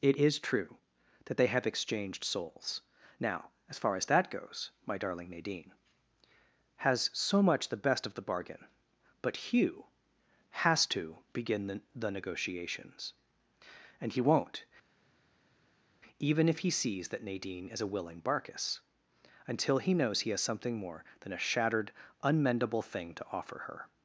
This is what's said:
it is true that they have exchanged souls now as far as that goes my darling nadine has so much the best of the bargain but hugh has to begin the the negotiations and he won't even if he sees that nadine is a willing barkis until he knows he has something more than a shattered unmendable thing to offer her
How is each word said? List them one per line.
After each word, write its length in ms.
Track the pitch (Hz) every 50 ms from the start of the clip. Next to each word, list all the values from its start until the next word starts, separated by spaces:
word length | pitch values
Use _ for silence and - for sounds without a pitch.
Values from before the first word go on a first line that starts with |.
it 160 | - 139 139
is 240 | 143 143 151 147 -
true 380 | - - - 107 87 - - _ _ _ _ _ _ _ _ _ _
that 120 | - 131
they 100 | - 127
have 200 | 117 117 127 -
exchanged 560 | 110 - - - - 113 107 101 95 92 -
souls 600 | - - - 98 85 80 - - - - - - _ _ _ _ - - - _
now 320 | 117 110 92 82 - - _ _ _ -
as 100 | 143 -
far 180 | - 113 98
as 100 | 92 -
that 240 | - 139 175 185 -
goes 400 | - - - - - - - - _ _ _
my 100 | - 104
darling 320 | 95 104 95 90 87 87 90
nadine 440 | 87 85 82 101 98 87 - - - _ _ _ _ _ _ _ _ _ _ _ _ _ _ _ _ _ _ _ _
has 340 | - - 143 127 117 - -
so 300 | - - - - - 202
much 260 | 202 185 147 127 - -
the 160 | 123 104 -
best 220 | 139 127 - -
of 80 | 107 -
the 80 | -
bargain 420 | 98 - 95 90 87 - - - - - _ _ _ _ _ _ _ _ _ _
but 300 | - 127 - - - -
hugh 340 | - 247 196 98 80 - - _ _ _ _ _ _ _ _ _ _ _ _ _
has 360 | - - - 170 165 156 -
to 320 | - - 101 82 80 82 - _ _
begin 340 | _ 123 117 117 110 101 98
the 140 | 98 98 113 _ _ _
the 160 | 123 113 104
negotiations 1000 | 98 98 90 95 85 - - - 90 87 87 85 - - - - - - - - - _ _ _ _ _ _ _ _ _ - - - - - - - _
and 120 | - 110
he 80 | - 131
won't 440 | 117 139 160 143 85 - - - - _ _ - _ _ _ _ _ _ _ _ _ _ _ _ _ _ _ _ _ _ _ _ _ _ _ _ - - _ _
even 300 | 147 143 151 156 160 165
if 100 | 160 -
he 120 | - 180
sees 380 | - - - 123 101 92 87 -
that 140 | - 101
nadine 460 | 107 101 98 95 92 95 92 90 92 -
is 120 | 110 107
a 60 | 107
willing 340 | 98 101 98 85 85 85 85
barkis 580 | 80 123 143 135 - - - - - - - - _ _ _ _ _ _ _ _ - - - - -
until 320 | - 127 - - - 135 131
he 160 | - 185 185
knows 260 | 175 139 110 101 -
he 100 | - 113
has 100 | 101 95
something 360 | - - 113 104 - 123 117
more 280 | 110 98 87 80 80 - - - _
than 120 | - 98
a 60 | 92 85
shattered 540 | - - - 123 113 113 110 110 104 101 - - - - _ _ -
unmendable 580 | 139 156 160 143 127 120 117 123 107 117 113
thing 320 | 104 - - 101 85 85 85
to 120 | - - -
offer 280 | - 90 - - - - -
her 240 | - - - - - _ _